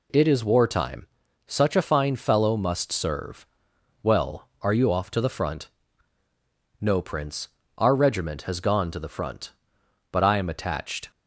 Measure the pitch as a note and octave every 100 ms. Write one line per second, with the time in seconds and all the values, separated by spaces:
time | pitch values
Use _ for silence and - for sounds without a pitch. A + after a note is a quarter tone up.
0 | _ C3+ D#3 C3 A2 B2 A#2 F#2 B1+ -
1 | - _ _ _ _ - D3 G3 - D3
2 | C#3 C3 - A2 A2 A2+ F#2 F2 - -
3 | E2+ D2 - - _ _ _ _ _ _
4 | G#2+ G2+ C2+ - _ _ G2+ A2 B2 F2+
5 | - - B2 - E2 D#2 - _ _ _
6 | _ _ _ _ _ _ _ _ G#2 F#2+
7 | - D#2 D2 - - _ _ - A#2 C3+
8 | C#3+ G#2 D#2+ D2+ - F2+ G2+ G#2 F2 E2
9 | D#2 - D#2 - - _ _ _ _ _
10 | _ F#2 F#2+ G#2 F2+ D#2+ F2+ D2+ - -
11 | - _